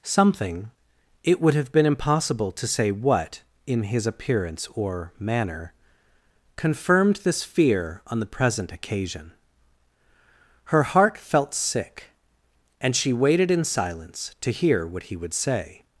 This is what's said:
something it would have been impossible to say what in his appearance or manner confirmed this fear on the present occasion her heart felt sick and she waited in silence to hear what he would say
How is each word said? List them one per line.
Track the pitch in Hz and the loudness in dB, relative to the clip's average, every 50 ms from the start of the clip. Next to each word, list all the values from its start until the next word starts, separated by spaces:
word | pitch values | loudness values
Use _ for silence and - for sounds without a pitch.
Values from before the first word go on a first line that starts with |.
| _ | _
something | - - 196 196 202 - - 104 92 85 87 101 113 _ _ _ _ _ _ _ _ _ _ _ | 0 2 4 4 4 2 0 -6 -6 -6 -8 -10 -14 _ _ _ _ _ _ _ _ _ _ _
it | - 180 - | 0 2 4
would | 160 160 143 | 4 4 4
have | 151 143 - | 4 -2 2
been | - 156 151 | 4 4 4
impossible | 151 147 131 - 151 147 160 - - 139 110 107 95 - | 4 2 2 2 0 2 2 0 -2 -2 -2 -2 -4 -4
to | - - | -6 -6
say | 107 - - 113 104 | -4 0 0 0 0
what | 101 101 117 139 127 92 78 - - - _ _ _ _ _ | 0 0 2 2 2 2 0 -6 -12 -20 _ _ _ _ _
in | - 127 117 107 | -4 -2 -2 -2
his | 98 117 120 104 | -2 -2 -2 -2
appearance | 113 - - - - 127 107 90 82 80 - - - - | -2 -4 -4 -4 -2 -2 0 -2 -4 -8 -10 -12 -10 -6
or | 113 104 95 90 90 82 82 _ - | -6 -4 -4 -4 -6 -10 -12 _ -8
manner | 98 107 117 120 110 87 78 80 80 80 _ _ _ _ _ _ _ _ _ _ _ _ _ _ _ _ _ | -6 -4 -2 -2 -2 -4 -6 -10 -12 -14 _ _ _ _ _ _ _ _ _ _ _ _ _ _ _ _ _
confirmed | - - 160 147 - - - 180 185 196 208 196 - - | -4 -2 -2 -2 -2 2 2 4 4 4 2 2 2 0
this | 180 - - - | -2 -2 -2 -6
fear | - - - 160 135 104 92 85 80 80 - _ | -2 2 2 4 4 4 2 -2 -6 -10 -14 _
on | - 117 113 | -6 -6 -6
the | 107 | -6
present | - - - 131 120 - - 95 - | -6 -2 0 0 0 0 -2 -6 -8
occasion | 95 - - - 110 101 95 87 - 82 76 82 _ _ _ _ _ _ _ _ _ _ _ _ _ _ _ _ _ _ _ _ _ _ _ _ _ _ _ | -10 -14 -8 -6 -4 -4 -4 -6 -8 -12 -16 -18 _ _ _ _ _ _ _ _ _ _ _ _ _ _ _ _ _ _ _ _ _ _ _ _ _ _ _
her | - 160 156 139 | 0 2 2 2
heart | - - 185 196 220 214 | 4 4 4 4 4 2
felt | - - - - 147 139 - - | -6 -6 0 0 0 0 0 -6
sick | - - - - 120 98 - _ - - _ _ _ _ _ _ _ _ _ _ _ _ _ _ _ | -6 -4 -2 -4 -4 -6 -6 _ -20 -20 _ _ _ _ _ _ _ _ _ _ _ _ _ _ _
and | 131 131 123 | -4 -2 -2
she | - - 139 123 | 0 0 0 0
waited | 117 135 143 160 175 185 180 | 2 4 4 4 4 4 2
in | 180 170 156 | 2 0 0
silence | - - 123 92 87 85 80 80 82 - - - - - _ | -2 -2 -2 -2 -4 -6 -10 -14 -16 -14 -14 -14 -14 -14 _
to | - 131 | -4 -4
hear | 110 - 175 165 127 87 82 | -2 0 2 2 2 2 0
what | 82 87 90 - | -4 -8 -10 -10
he | - 95 | -10 -10
would | 85 85 82 - | -8 -8 -6 -6
say | - - 143 131 104 78 - - - _ _ _ _ | -4 -2 -2 -2 -2 -4 -8 -18 -20 _ _ _ _